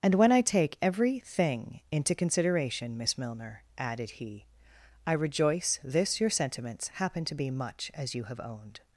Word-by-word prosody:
"And 195 Hz, -1 st, +6 dB
when 225 Hz, +4 st, +8 dB
I 250 Hz, 0 st, +8 dB
take 170 Hz, -, +2 dB
every 235 Hz, +8 st, +2 dB
thing 135 Hz, -, -2 dB
into 155 Hz, +3 st, +1 dB
consideration, 170 Hz, -, 0 dB
Miss 115 Hz, +1 st, 0 dB
Milner," 115 Hz, -4 st, -9 dB
added 115 Hz, -3 st, -5 dB
he, 105 Hz, -3 st, -12 dB, 0.6 s
"I 165 Hz, -, 0 dB
rejoice 155 Hz, +1 st, +2 dB
this 170 Hz, -, +1 dB
your 220 Hz, 0 st, +3 dB
sentiments 120 Hz, -, -2 dB
happen 180 Hz, -3 st, -3 dB
to 155 Hz, -, -3 dB
be 140 Hz, -3 st, -3 dB
much 130 Hz, -2 st, -6 dB
as 135 Hz, -5 st, -5 dB
you 120 Hz, -1 st, -5 dB
have 120 Hz, +3 st, -11 dB
owned. 110 Hz, -2 st, -13 dB
140 Hz, 165 wpm, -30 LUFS, 120-180 Hz, 0.6 s, when